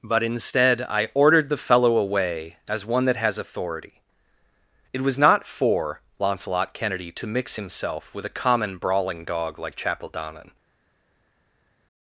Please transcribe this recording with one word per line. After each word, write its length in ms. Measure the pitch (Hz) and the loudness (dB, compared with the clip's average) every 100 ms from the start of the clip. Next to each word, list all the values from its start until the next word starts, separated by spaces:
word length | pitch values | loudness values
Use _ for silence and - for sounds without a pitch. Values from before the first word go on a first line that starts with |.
But 200 | 104 113 | 0 0
instead 580 | 113 117 - 131 127 117 | 0 -4 -2 2 4 2
I 280 | - 107 110 | -2 -2 0
ordered 360 | 143 147 160 139 | 4 6 6 2
the 120 | 143 | -6
fellow 360 | - 123 120 113 | 4 6 6 4
away 600 | 98 101 90 82 82 - - | 2 0 0 -4 -8 -14 -8
as 180 | 107 | -8
one 200 | 101 123 | -2 0
that 120 | 131 117 | 2 2
has 200 | 110 104 | 0 -2
authority. 640 | 101 107 90 80 - _ _ _ _ _ _ _ _ _ _ | -8 -8 -6 -8 -12 _ _ _ _ _ _ _ _ _ _
It 80 | 131 | -2
was 160 | 135 127 | -2 4
not 280 | 151 190 | 4 4
for 560 | - - 123 92 78 76 _ _ | -2 -2 2 2 -2 -8 _ _
Launcelot 540 | 98 98 - 90 95 | -2 -2 -2 -2 -2
Kennedy 380 | - 110 92 87 | -4 -4 -4 -8
to 140 | - 110 | -10 -4
mix 280 | 117 127 | -4 -4
himself 600 | - 92 - 87 78 - | -8 -8 -6 -4 -6 -8
with 100 | 101 | -10
a 60 | - | -8
common 480 | - 127 120 104 92 | -2 2 2 0 -4
brawling 460 | 95 98 92 85 | 0 0 0 -6
dog 340 | 82 85 82 80 | -6 -4 -4 -6
like 160 | 80 | -10
Chapeldonnan. 760 | - 95 85 82 - 78 78 - _ _ _ _ _ _ _ _ _ _ _ _ _ _ _ | -6 -4 -4 -8 -10 -10 -12 -20 _ _ _ _ _ _ _ _ _ _ _ _ _ _ _